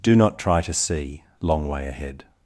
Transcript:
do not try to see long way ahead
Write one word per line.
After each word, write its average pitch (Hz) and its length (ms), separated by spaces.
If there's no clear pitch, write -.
do 113 140
not 107 240
try 85 220
to 82 120
see 73 500
long 78 260
way 71 200
ahead 69 360